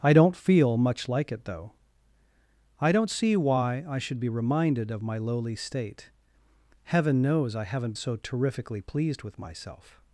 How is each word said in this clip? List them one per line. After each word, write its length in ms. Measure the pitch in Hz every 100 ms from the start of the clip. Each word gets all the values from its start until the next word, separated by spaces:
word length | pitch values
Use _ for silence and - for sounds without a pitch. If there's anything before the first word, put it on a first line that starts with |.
I 100 | 143
don't 220 | 151 175
feel 420 | 175 - 180 131 117
much 300 | 123 120 -
like 240 | 123 -
it, 140 | 110
though. 280 | - 85 101 _ _ _ _ _ _ _ _ _ _ _
I 120 | 151
don't 180 | 202 226
see 280 | - 220 208
why 460 | 139 131 123 123 170
I 120 | 135
should 200 | - 127
be 100 | 120
reminded 600 | 113 117 151 165 123 110
of 140 | 110
my 160 | 110 110
lowly 360 | 113 120 117
state. 540 | 110 - 135 107 - - _ _ _ _ _ _ _
Heaven 360 | - 170 151 131
knows 340 | 135 160 123
I 80 | 110
haven't 300 | 104 135 120
so 220 | 107 - 113
terrifically 640 | - 123 135 127 - 107
pleased 420 | - 147 160 135
with 140 | 107 -
myself! 640 | - 82 98 - - - _